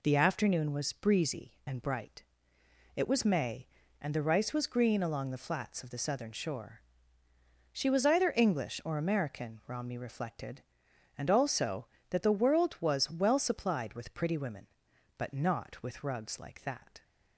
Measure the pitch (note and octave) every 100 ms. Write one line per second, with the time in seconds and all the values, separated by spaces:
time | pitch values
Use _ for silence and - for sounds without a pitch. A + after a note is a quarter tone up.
0 | D3+ C#3+ E3 - G#3 E3+ D3+ C#3+ C#3+ -
1 | G3+ G3 D#3 - - _ - B2+ C#3 B2+
2 | - - _ _ _ _ _ _ _ -
3 | C3+ C4 G#3+ F3+ B2 A2+ - _ _ _
4 | D3 D3+ D3 F3 G#3+ D4+ - A#3+ A#3 G#3
5 | F3 D3 C3+ B2+ - D3+ - - B2 A#2+
6 | - C3+ A2+ A2 E3 C3 G2+ A2 _ _
7 | _ _ _ _ _ _ _ - C4+ C4
8 | C4+ E4+ F#4 - A3+ D3+ F#2+ - - D3+
9 | D#3+ G#3 D3+ - A#2+ A2 - B2 B2 B2
10 | B2 - A#2 - A#2 C3 _ _ _ _
11 | _ - C#3+ G#3 C#4 - A#2+ G2 - _
12 | _ F3+ G#3+ G3+ B3 D#4 F4 - D#3+ C#3
13 | - E3 G3+ C#4 - - G3+ D3 A2+ A#2
14 | - - E3+ D#3+ C3+ G2 F#2 _ _ _
15 | _ - B2+ C3+ E3+ C#3+ - - B2+ -
16 | C#3+ B2 A2 - - - - B2 - -
17 | _ _ _